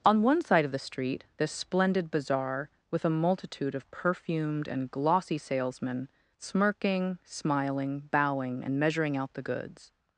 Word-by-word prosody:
On 215 +1 +7
one 285 +8 +6
side 175 - +6
of 145 - -4
the 135 - -2
street 130 -1 -4
this 155 0 0
splendid 190 -1 +1
bazaar, 135 -1 -1 0.2
with 165 +1 -2
a - - +5
multitude 160 -4 0
of 135 - -8
perfumed 155 -4 -1
and 130 0 -3
glossy 160 +5 +2
salesmen, 130 -1 -3 0.3
smirking, 195 -3 +1
smiling, 140 -1 -2
bowing, 135 -4 +1
and 135 +1 -1
measuring 155 -1 +2
out 135 0 -4
the - - -7
goods. - - -7
150 Hz, 145 wpm, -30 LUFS, 135-180 Hz, 0.3 s, On